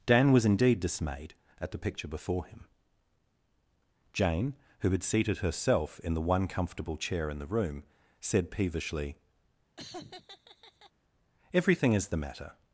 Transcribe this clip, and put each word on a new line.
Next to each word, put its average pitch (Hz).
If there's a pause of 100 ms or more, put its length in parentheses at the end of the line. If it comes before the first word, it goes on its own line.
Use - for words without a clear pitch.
Dan 127
was 123
indeed 110
dismayed 76 (260)
at -
the -
picture 85
before 82
him. - (1500)
Jane, 98 (240)
who 98
had 92
seated 110
herself 82
in 82
the 80
one 90
comfortable 85
chair 82
in 73
the 71
room, 78 (380)
said 90
peevishly: 80 (2250)
"Everything 170
is 98
the -
matter. 71 (200)